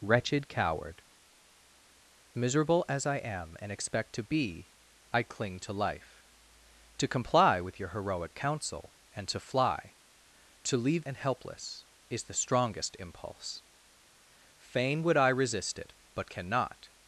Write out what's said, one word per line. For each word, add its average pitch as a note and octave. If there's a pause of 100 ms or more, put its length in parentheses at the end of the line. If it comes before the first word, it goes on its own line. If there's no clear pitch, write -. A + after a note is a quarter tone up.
"Wretched B2
coward! E2 (1300)
Miserable D3+
as C#3
I C#3+
am F2
and G2+
expect -
to A#2
be, G#2 (420)
I A#2+
cling F#2+
to -
life. F#2+ (720)
To C#3
comply C3
with F#2
your F#2+
heroic F#2+
counsel, - (200)
and G2
to G2+
fly; - (680)
to C3
leave D3+
and C#3
helpless, - (240)
is A#2+
the -
strongest A#2+
impulse. - (920)
Fain C3+
would E3
I C3+
resist B2
it, - (220)
but -
cannot. G#2 (200)